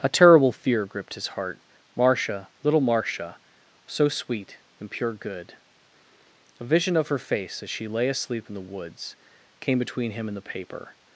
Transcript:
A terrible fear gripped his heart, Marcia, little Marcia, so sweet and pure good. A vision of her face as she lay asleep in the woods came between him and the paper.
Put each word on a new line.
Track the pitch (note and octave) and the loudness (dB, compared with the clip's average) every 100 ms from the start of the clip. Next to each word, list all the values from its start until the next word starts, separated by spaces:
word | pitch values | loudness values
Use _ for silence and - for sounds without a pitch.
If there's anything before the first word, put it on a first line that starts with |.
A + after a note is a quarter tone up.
A | C#3 | 0
terrible | - F3 E3 C3 | 8 10 10 8
fear | - C3+ A#2 | 2 0 0
gripped | G2 G2+ F#2+ | -2 -8 -10
his | - - | -12 -10
heart, | - F#2 - _ _ _ | -8 -8 -10 _ _ _
Marcia, | - B2+ B2+ - G2+ G2 _ | 2 2 2 -2 -6 -10 _
little | D3+ D3+ | 0 2
Marcia, | B2+ A2+ - - E2+ - _ _ _ _ | 2 0 -2 -8 -10 -14 _ _ _ _
so | - - D3 | -14 0 0
sweet | - - A2+ G2+ - _ _ | 0 -6 -6 -6 -20 _ _
and | G#2 | -14
pure | - A#2 | -6 -6
good. | G#2+ G#2+ F#2+ - - _ _ _ _ _ _ _ _ _ _ | -6 -10 -10 -14 -20 _ _ _ _ _ _ _ _ _ _
A | |
vision | A#2+ E3 F#3 E3 | 0 2 2 0
of | D3 | 0
her | C#3 | -4
face | - A2+ F#2 - | -2 -4 -4 -10
as | G2+ | -10
she | - A2 | -8 -4
lay | A2+ B2+ | -2 0
asleep | C3+ - A#2 G#2+ | -2 -4 -6 -6
in | |
the | G2+ | -12
woods | F#2 G2 E2+ - - - _ _ _ _ | -10 -10 -10 -12 -16 -16 _ _ _ _
came | - B2+ | -2 0
between | B2 - A#2+ | 0 -4 -6
him | G#2+ A2 | -4 -8
and | |
the | G2+ | -8
paper. | - F#2+ F2+ - E2+ - _ | -10 -10 -10 -12 -14 -20 _